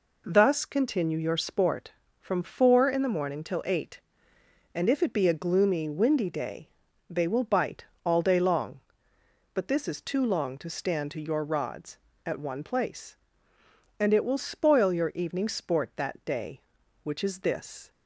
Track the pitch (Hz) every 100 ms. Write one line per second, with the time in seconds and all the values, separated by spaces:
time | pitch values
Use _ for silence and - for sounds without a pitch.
0 | _ _ - 170 226 294 - 285 262 185
1 | 160 160 160 160 - - 180 - - _
2 | _ _ - 180 175 - 254 247 269 262
3 | 269 180 143 147 160 180 - 175 139 -
4 | _ _ _ _ _ _ _ 170 180 285
5 | 285 214 180 165 175 185 202 175 156 147
6 | 240 294 190 156 120 - 165 _ _ _
7 | _ 175 170 233 240 190 151 - - _
8 | 170 170 170 180 185 165 107 135 _ _
9 | _ _ _ _ _ - - 285 190 147
10 | - 269 247 180 135 131 170 - - 160
11 | 147 156 156 156 147 151 120 - - -
12 | _ _ - 156 143 131 156 254 220 156
13 | - _ _ _ _ _ _ _ _ _
14 | 208 208 - 269 - - 302 285 196 175
15 | 165 - 170 180 214 - - 165 120 -
16 | 139 - - 131 92 135 _ _ _ _
17 | - 147 196 185 175 - - - - _